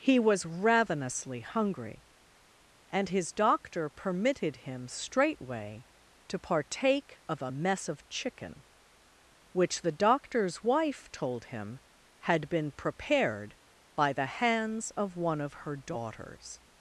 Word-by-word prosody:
He 265 -1 +7
was 210 -7 +5
ravenously 165 - +2
hungry, 180 - -3 0.8
and 190 +1 0
his 185 -3 0
doctor 210 - +2
permitted 185 - -1
him 125 -2 -9
straightway 125 - -1 0.4
to 195 - -4
partake 265 - +1
of 160 -3 -3
a 130 - -4
mess 175 +7 -1
of 150 -4 -8
chicken, 255 -2 -7 0.9
which 180 -1 +2
the 170 - 0
doctor's 210 - +3
wife 285 +4 +1
told 120 -4 -5
him 115 +1 -10 0.5
had 160 -3 +4
been 155 -4 -1
prepared 150 - 0 0.4
by 145 -2 +4
the 135 -1 0
hands 225 - +1
of 200 -4 -3
one 165 -3 0
of 145 0 -8
her 150 -2 -5
daughters. 115 -5 -10
170 Hz, 120 wpm, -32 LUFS, 135-220 Hz, 0.9 s, He